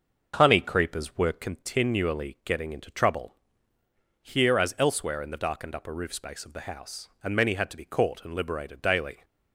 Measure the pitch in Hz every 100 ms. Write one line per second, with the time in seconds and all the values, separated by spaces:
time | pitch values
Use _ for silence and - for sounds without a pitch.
0 | _ _ _ - 147 101 - 92 82 82
1 | 73 - 85 - - 87 - 131 123 110
2 | 87 76 71 - - 82 78 73 - -
3 | 110 78 60 _ _ _ _ _ _ _
4 | _ _ - 135 123 120 90 - 139 -
5 | 80 76 76 78 82 76 82 78 - 80
6 | 85 - 71 71 - 76 - 73 64 -
7 | - _ 98 104 113 95 98 - 76 -
8 | 98 - 85 85 85 78 71 71 95 92
9 | 71 - _ _ _